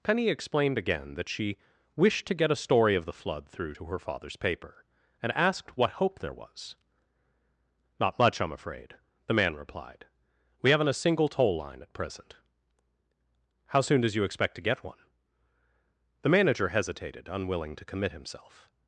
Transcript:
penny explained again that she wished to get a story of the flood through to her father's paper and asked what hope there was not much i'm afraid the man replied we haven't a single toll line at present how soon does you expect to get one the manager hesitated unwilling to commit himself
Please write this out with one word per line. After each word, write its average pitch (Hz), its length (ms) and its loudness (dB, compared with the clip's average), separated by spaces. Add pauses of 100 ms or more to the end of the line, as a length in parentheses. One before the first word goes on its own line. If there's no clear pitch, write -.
penny 226 260 2
explained 143 480 0
again 80 380 -2
that 82 140 -6
she 104 280 -4 (380)
wished 208 300 2
to - 80 -4
get 156 180 2
a 147 40 4
story 113 400 4
of 85 100 0
the 85 80 -8
flood 76 340 -8
through 78 280 -8
to 82 120 -14
her 87 140 -6
father's - 380 -8
paper 85 480 -4 (360)
and 117 120 -4
asked - 440 -2
what 120 140 2
hope - 280 -2
there 71 140 -8
was - 440 -16 (1200)
not 98 200 0
much 117 220 6
i'm 82 120 -2
afraid 69 420 -12 (320)
the 113 60 -2
man 95 220 4
replied 73 500 -14 (560)
we 127 100 6
haven't 151 180 4
a - 140 -2
single 151 240 2
toll 104 300 2
line 69 260 -10
at - 100 -20
present - 440 -8 (1300)
how 139 140 2
soon 135 200 4
does 113 140 0
you 107 80 2
expect - 320 -2
to 92 60 -12
get 104 240 -2
one - 140 -14 (1200)
the - 80 0
manager 151 400 4
hesitated 90 600 -4
unwilling 90 480 -4
to - 80 -18
commit 98 280 -4
himself - 580 -18 (160)